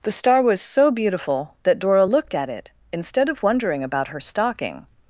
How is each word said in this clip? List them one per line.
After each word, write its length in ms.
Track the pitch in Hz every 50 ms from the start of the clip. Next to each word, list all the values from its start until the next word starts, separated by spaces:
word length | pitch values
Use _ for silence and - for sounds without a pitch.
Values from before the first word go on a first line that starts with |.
| -
The 80 | 214
star 300 | 202 - - 247 254 262
was 200 | 254 233 202 185
so 280 | - - - 269 285 302
beautiful 640 | 247 226 220 208 185 175 - 151 139 131 147 - _ _ _
that 140 | 185 180
Dora 280 | - 190 190 196 190 190
looked 300 | 185 233 302 302 - -
at 160 | 151 139 131
it 220 | 120 98 _ - _ _ _ _
instead 380 | - 170 170 - - 254 277 294
of 120 | 311 -
wondering 400 | - 202 240 254 240 185 151 139
about 260 | 135 131 143 139 135 -
her 120 | 147 147
stocking. 680 | - - - 208 214 247 233 - - 95 69 65 - _ _ _ _